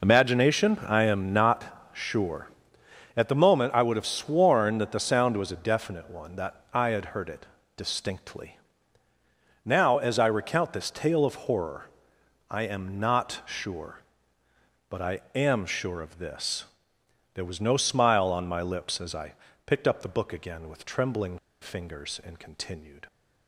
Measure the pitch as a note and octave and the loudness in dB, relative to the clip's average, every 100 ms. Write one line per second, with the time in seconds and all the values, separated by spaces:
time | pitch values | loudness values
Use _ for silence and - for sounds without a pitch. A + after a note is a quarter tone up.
0 | F#2+ B2 B2 B2 C3+ D3+ G#3 G#3 - G#2+ | 8 8 8 4 4 4 2 0 2 4
1 | A2 G2+ F#2+ G#2 A2+ A#2+ - - - - | 4 2 2 4 4 2 -4 -18 -18 -10
2 | - A#2 F#2 D2 - - _ _ _ - | -4 -2 -2 -6 -12 -20 _ _ _ -20
3 | - - A2+ C#3 F#3 E3 B2 A#2+ A#2+ A2 | -8 -2 0 6 6 6 4 2 2 0
4 | - - - D#3 F#3 B2 G#2+ A2 G#2 G#2+ | -2 -6 -2 4 6 6 2 0 -2 -2
5 | - B2 B2 G#2+ F#2+ F2 A2 A2 - F2 | 2 2 2 0 -4 -4 -2 -2 -2 -12
6 | - F2 D2+ F#2+ F#2+ - _ B2 A#2+ G#2+ | -12 -16 -12 -8 -10 -10 _ -2 0 -2
7 | G2+ G#2+ E2+ D#2 - _ _ - G2+ - | -4 -8 -8 -12 -18 _ _ -10 -8 -6
8 | - F#2 - - - - _ _ _ _ | -6 -8 -12 -16 -16 -20 _ _ _ _
9 | _ _ _ _ _ _ G#2+ D#3 D#3+ B2+ | _ _ _ _ _ _ 0 4 4 4
10 | B2 A#2 A2+ G#2+ - D#3+ E3+ G2+ - - | 2 2 2 2 0 -2 0 -4 -8 -4
11 | D3+ E3 C#3 - - A2 E2 C#2+ - _ | 0 2 0 -2 -2 -2 -2 -8 -16 _
12 | _ _ _ _ _ G#2 A2 G2 F#2+ G2+ | _ _ _ _ _ -6 -4 -6 -8 -2
13 | A2+ B2 - - - - G#2+ E2+ D#2 - | 2 2 0 -10 -10 -8 -6 -8 -10 -16
14 | _ _ _ _ _ _ _ _ _ F#2 | _ _ _ _ _ _ _ _ _ -6
15 | F2+ F#2 - B2+ C#3+ A#2+ F2 - F#2+ F2 | -4 -4 -4 0 2 2 -2 -4 -4 -6
16 | D#2 E2+ E2 C#2 - - - _ _ _ | -10 -10 -12 -8 -6 -6 -10 _ _ _
17 | _ _ _ - F2+ F2 A2 C3+ - C3 | _ _ _ -10 -8 -2 0 2 2 4
18 | A#2+ G#2+ F#2 F2+ F2+ F2 F2+ F#2 - - | 6 6 4 0 -2 -4 -2 -4 -6 -8
19 | F2 D#2+ D#2 - - _ - C#3+ C#3 - | -8 -10 -12 -18 -20 _ -2 0 0 -2
20 | G2 A2+ G#2 E2+ F2+ E2 D#2+ D#2+ - - | -4 -4 -4 -8 -10 -12 -14 -14 -8 -4
21 | C3 A2 F#2+ F2+ _ _ - G2 F2 D2+ | -2 -2 -6 -8 _ _ -12 -10 -10 -12
22 | C#2+ - - E2+ - D#2 - E2+ D#2 C#2+ | -12 -12 -14 -18 -20 -14 -12 -12 -14 -20
23 | - _ _ _ | -20 _ _ _